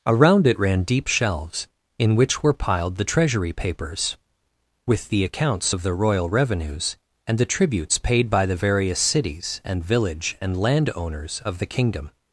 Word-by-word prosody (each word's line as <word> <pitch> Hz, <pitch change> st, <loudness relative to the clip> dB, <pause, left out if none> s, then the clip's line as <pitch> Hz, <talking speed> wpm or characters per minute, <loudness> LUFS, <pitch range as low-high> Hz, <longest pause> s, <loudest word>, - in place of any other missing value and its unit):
Around 160 Hz, -, +7 dB
it 115 Hz, -, +4 dB
ran 95 Hz, -2 st, +1 dB
deep 125 Hz, +8 st, -1 dB
shelves, 85 Hz, -8 st, -1 dB, 0.3 s
in 110 Hz, -1 st, +3 dB
which 130 Hz, +3 st, +3 dB
were 150 Hz, -1 st, +4 dB
piled 90 Hz, -8 st, -2 dB
the 105 Hz, -, -2 dB
treasury 115 Hz, -, +1 dB
papers; -, -, -4 dB, 0.7 s
with -, -, 0 dB
the 100 Hz, -3 st, +1 dB
accounts 140 Hz, -, 0 dB
of 95 Hz, -3 st, -4 dB
the 95 Hz, -, -1 dB
royal 95 Hz, -2 st, 0 dB
revenues, 85 Hz, -, -1 dB, 0.3 s
and 115 Hz, -, 0 dB
the 125 Hz, -, +3 dB
tributes 100 Hz, -, +1 dB
paid 120 Hz, +2 st, +1 dB
by 95 Hz, -3 st, +3 dB
the 95 Hz, 0 st, -2 dB
various 95 Hz, -1 st, 0 dB
cities 90 Hz, -, 0 dB
and 95 Hz, -3 st, -5 dB
village 85 Hz, -6 st, -1 dB
and 95 Hz, -1 st, -4 dB
land 140 Hz, +9 st, +2 dB
owners 80 Hz, -2 st, -7 dB
of 95 Hz, -4 st, -5 dB
the -, -, -4 dB
kingdom. 100 Hz, -, -2 dB
100 Hz, 170 wpm, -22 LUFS, 90-120 Hz, 0.7 s, Around